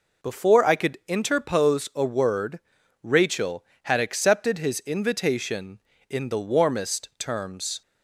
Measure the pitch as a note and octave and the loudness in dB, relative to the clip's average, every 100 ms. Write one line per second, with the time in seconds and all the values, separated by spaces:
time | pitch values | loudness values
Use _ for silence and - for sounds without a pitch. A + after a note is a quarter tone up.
0 | _ _ C#3 - F#3+ A3+ A3 D#3+ D#3+ C3 | _ _ -12 -2 4 6 6 2 0 -4
1 | - F#3+ G#3+ C#4+ - F3 D3 C#3+ - C#3+ | -6 -4 -2 -2 0 2 4 2 -4 -4
2 | C3+ A#2+ B2+ G2+ G#2+ E3 _ _ _ _ | -2 0 0 0 -4 -10 _ _ _ _
3 | A2+ D3+ F3+ - F#2+ F2 _ _ - B2 | 2 4 4 0 -4 -6 _ _ -2 0
4 | A#2 - G3 G#3 A#3 F#3 D#3 A#2+ - E3 | 0 2 4 4 2 -2 -2 -4 -6 -4
5 | G#3 A#3+ E3 B2 - G#2+ F#2+ G2+ _ _ | -2 -2 -2 -2 -4 -8 -8 -18 _ _
6 | _ C3+ C3 A2 G2+ C3+ D#3+ A#2 F#2+ - | _ -6 -4 -4 0 2 2 0 -4 -8
7 | - _ - A2+ F#2+ F#2 - - _ _ | -10 _ -8 -6 -6 -10 -10 -10 _ _